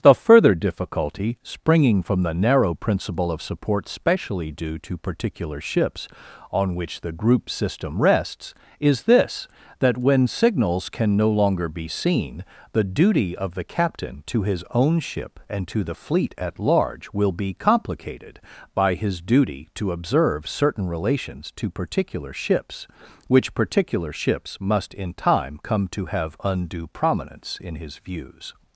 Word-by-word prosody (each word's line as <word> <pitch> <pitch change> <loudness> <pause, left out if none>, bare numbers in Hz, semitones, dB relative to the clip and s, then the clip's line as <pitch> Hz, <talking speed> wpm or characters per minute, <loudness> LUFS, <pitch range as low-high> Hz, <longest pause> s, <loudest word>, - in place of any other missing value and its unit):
The 140 -2 +11
further 230 - +9
difficulty 100 +6 -3
springing 145 - +3
from 90 +1 0
the 85 -2 -1
narrow 110 +2 +4
principle 90 -1 -2
of 80 - -5
support 100 -2 -4
specially 100 - -1
due 80 +1 -7
to 90 - -8
particular 75 -2 -6
ships, - - -1 0.4
on 100 -2 0
which 85 -3 -6
the 85 - -6
group 110 +8 +2
system - - -4
rests, - - +2 0.2
is 145 -4 +3
this: 245 - +4 0.3
that 125 -2 +2
when 130 0 +5
signals 125 - +1
can 105 -3 0
no 110 +1 +4
longer 100 -5 +2
be 80 +1 -8
seen, - - -2 0.3
the 110 - +3
duty 100 - +2
of 95 -3 -5
the - - -5
captain 170 - -3
to 115 - -1
his 95 -3 -2
own 145 +8 +3
ship - - -8
and 100 -3 -5
to - - -2
the - - -6
fleet - - -1
at - - -6
large - - 0
will 100 -1 +2
be 95 +2 -4
complicated - - -1 0.3
by 95 -2 +3
his 95 -3 -4
duty 90 - +2
to 100 -4 -2
observe 85 -3 0
certain 130 -10 0
relations 100 +12 -3
to - - -3
particular - - -5
ships; - - -2 0.4
which 130 0 +4
particular 90 - 0
ships - - -3
must 100 0 -1
in 95 -3 -7
time 75 -3 +1
come 105 -4 -1
to 95 0 -6
have 80 0 -4
undue 90 -3 -3
prominence - - -3
in 85 -3 -9
his 80 -2 -11
views. 90 -3 -11
95 Hz, 150 wpm, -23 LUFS, 85-120 Hz, 0.4 s, The